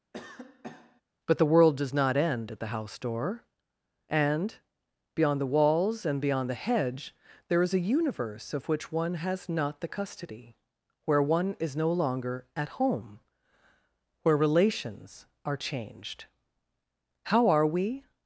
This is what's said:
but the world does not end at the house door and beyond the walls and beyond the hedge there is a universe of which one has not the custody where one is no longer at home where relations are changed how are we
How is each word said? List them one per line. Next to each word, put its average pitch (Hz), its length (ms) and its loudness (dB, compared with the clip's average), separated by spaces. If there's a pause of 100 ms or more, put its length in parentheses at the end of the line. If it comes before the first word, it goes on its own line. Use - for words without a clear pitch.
(1300)
but 160 120 4
the 160 80 6
world 160 300 8
does 135 180 -4
not 135 220 2
end 131 340 0
at 107 100 -12
the 110 120 -6
house 110 260 -6
door 127 460 -4 (640)
and 156 480 0 (580)
beyond 147 260 2
the 139 60 0
walls 156 580 2
and 143 160 -2
beyond 135 300 0
the 127 60 -2
hedge 135 580 -2 (340)
there 175 140 2
is 180 120 0
a 185 60 2
universe 180 720 -2
of 143 160 -6
which 156 240 -4
one 165 220 -2
has 185 340 -6
not 151 320 -4
the 165 80 -6
custody 117 680 -10 (480)
where 147 180 4
one 170 380 0
is 139 160 -2
no 160 160 0
longer 127 540 -2 (100)
at 147 240 -6
home 117 400 -2 (1000)
where 156 140 4
relations 151 880 0 (180)
are 143 120 -4
changed - 680 -10 (1000)
how 233 220 4
are 156 180 4
we 196 380 -2 (220)